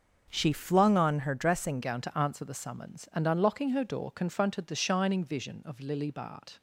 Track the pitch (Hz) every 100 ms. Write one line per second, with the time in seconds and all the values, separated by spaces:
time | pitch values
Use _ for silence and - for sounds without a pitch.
0 | _ _ _ - 160 147 - 180 214 196
1 | 156 147 139 131 165 175 170 135 123 123
2 | 127 151 143 143 139 135 123 123 - -
3 | - - 160 165 208 - 277 262 240 135
4 | 135 - 175 - 202 190 165 147 - 185
5 | 190 190 160 143 - - 160 123 139 147
6 | 147 135 120 104 - -